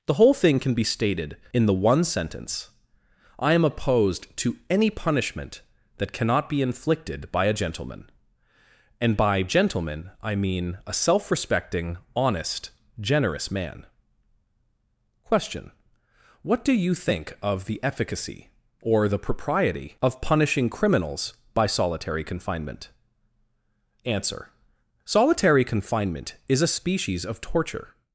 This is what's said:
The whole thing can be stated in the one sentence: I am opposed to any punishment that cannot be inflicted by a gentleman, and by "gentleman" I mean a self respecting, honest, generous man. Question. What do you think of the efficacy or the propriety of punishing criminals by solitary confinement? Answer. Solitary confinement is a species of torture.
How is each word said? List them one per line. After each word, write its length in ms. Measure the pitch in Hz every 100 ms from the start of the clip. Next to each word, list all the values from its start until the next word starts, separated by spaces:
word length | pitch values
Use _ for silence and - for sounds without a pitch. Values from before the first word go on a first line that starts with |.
| -
The 60 |
whole 200 | 147 233
thing 260 | 269 175 135
can 140 | 135
be 100 | 117
stated 540 | 110 - 107 87 76 - -
in 140 | 123 110
the 80 |
one 280 | 95 104 139
sentence: 680 | 170 - 82 62 60 - - _ _ _ _ _ _ -
I 160 | 135
am 100 | 170
opposed 720 | 160 - - 123 101 87 - -
to 200 | 123 - _
any 200 | 190 220
punishment 720 | - 170 143 - - 67 - _ _ _ -
that 160 | 98
cannot 360 | - 117 131 147
be 120 | 143
inflicted 680 | 127 117 - 160 - 71 -
by 140 | 87 101
a 60 |
gentleman, 560 | 107 87 - 64 50 - _ _ _ _ _ _ _ _ _
and 160 | 120 104
by 260 | 107 98
"gentleman" 680 | 92 170 202 95 80 76 87 -
I 140 | 110 101
mean 420 | 98 92 90 87 -
a 60 |
self 400 | - - 196 -
respecting, 640 | 175 - 92 - 90 85 85 _
honest, 560 | 120 131 90 78 - - _ _ -
generous 500 | 104 147 113 71 -
man. 360 | 98 85 - - _ _ _ _ _ _ _ _ _ _ _ _ _
Question. 500 | - 214 - - - _ _ _ _ _ _ _
What 200 | - 247
do 100 | -
you 200 | 240 180
think 420 | 170 - 90 76 -
of 240 | 101 98
the 180 | 95 110
efficacy 680 | 135 - 117 92 - - - _ _ _
or 280 | 113 110 104
the 100 | 98
propriety 800 | - - - 170 143 73 71 -
of 180 | 131 -
punishing 480 | - 156 151 - 120
criminals 640 | - 208 123 78 71 - - _
by 100 | -
solitary 580 | 107 - 90 82 - 80
confinement? 680 | 78 87 - 85 73 - - _ _ _ _ _ _ _ _ _ _ _
Answer. 460 | 127 101 - - - _ _ _ _ _
Solitary 600 | - 208 262 339 185 143
confinement 680 | 127 107 - 113 101 76 - - -
is 140 | 135
a 140 | 160
species 500 | - 175 185 - 87
of 160 | 90 113
torture. 560 | - 170 156 - - _ _